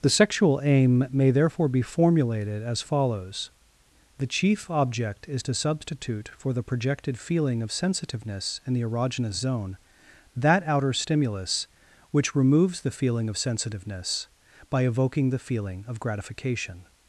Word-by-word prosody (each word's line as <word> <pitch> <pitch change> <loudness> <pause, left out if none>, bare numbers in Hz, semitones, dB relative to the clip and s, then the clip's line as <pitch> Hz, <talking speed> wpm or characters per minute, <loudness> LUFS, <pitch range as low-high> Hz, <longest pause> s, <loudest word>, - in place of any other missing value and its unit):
The 140 - +4
sexual 200 -6 +5
aim 130 -3 +6
may 135 0 +5
therefore 155 +4 +3
be 130 -2 +1
formulated 115 - +2
as 120 -2 -2
follows: 115 - -2 0.7
the 135 - -3
chief 190 +9 +1
object 120 -8 -2
is 130 -5 -4
to 130 +3 -3
substitute 135 -6 -4
for 135 -1 -3
the 125 - -2
projected 130 +1 -3
feeling 145 -9 -1
of 110 - -6
sensitiveness 120 - -3
in 130 - -3
the 125 - +1
erogenous 120 -1 -2
zone 110 -4 -3 0.6
that 160 +9 +4
outer 140 -3 +1
stimulus 115 - 0 0.4
which 145 -2 +2
removes 150 +7 +4
the 135 - -3
feeling 120 -5 -1
of 105 - -6
sensitiveness 105 -5 -3 0.4
by 130 -1 +2
evoking 130 +2 +1
the 135 - 0
feeling 100 -6 -6
of 120 -3 -9
gratification. 105 -4 -6
130 Hz, 140 wpm, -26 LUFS, 110-145 Hz, 0.7 s, aim